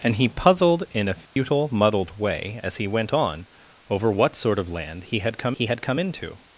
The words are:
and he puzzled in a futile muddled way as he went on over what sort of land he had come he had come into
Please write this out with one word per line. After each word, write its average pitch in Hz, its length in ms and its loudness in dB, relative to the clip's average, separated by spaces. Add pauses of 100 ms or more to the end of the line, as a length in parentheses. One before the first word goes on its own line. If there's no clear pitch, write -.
and 120 120 2
he 123 120 4
puzzled 175 640 4
in - 160 0
a 95 60 0
futile 143 580 -2
muddled 104 460 2
way 104 460 -4
as 92 140 -4
he 104 100 -4
went 110 260 -2
on 87 320 -2 (440)
over 107 220 2
what 104 240 2
sort 104 240 0
of 87 120 -6
land 82 340 -8
he 113 140 -2
had 113 180 -2
come 127 180 -4
he 120 140 -2
had 120 180 -2
come 131 180 -2
into 175 400 -6 (200)